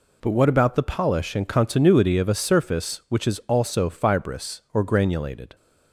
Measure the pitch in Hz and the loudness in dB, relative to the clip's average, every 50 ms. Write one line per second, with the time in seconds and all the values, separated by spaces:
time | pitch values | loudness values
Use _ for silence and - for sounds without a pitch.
0 | _ _ _ _ - 123 107 117 131 143 131 131 123 127 - - 135 - - - | _ _ _ _ -4 -2 2 2 2 4 4 2 2 2 0 -2 -4 -4 -6 -2
1 | 185 151 95 82 82 - - 101 98 - - 123 117 - - 135 139 175 196 135 | -2 0 0 0 -2 -4 -4 -6 -6 -2 0 0 0 0 0 4 4 6 6 6
2 | 95 92 90 90 92 101 104 - - - 185 175 - - 90 82 - - - - | 4 4 2 0 0 0 -2 -4 0 0 0 0 2 0 -4 -4 -4 -6 -12 -14
3 | _ _ 120 113 - 120 101 - _ - 120 123 117 - - 110 90 85 - - | _ _ -4 -2 -2 -2 -4 -4 _ -2 0 0 0 -2 -2 -2 -2 -2 -2 0
4 | - 113 101 87 - - 64 67 - - - - _ _ - 110 101 95 110 101 | 0 0 0 0 -2 -6 -12 -10 -12 -14 -14 -16 _ _ -2 -2 -2 2 0 0
5 | 98 95 87 80 73 69 64 57 60 - - _ _ _ _ _ _ _ | 2 0 -2 -2 -4 -6 -8 -12 -14 -18 -20 _ _ _ _ _ _ _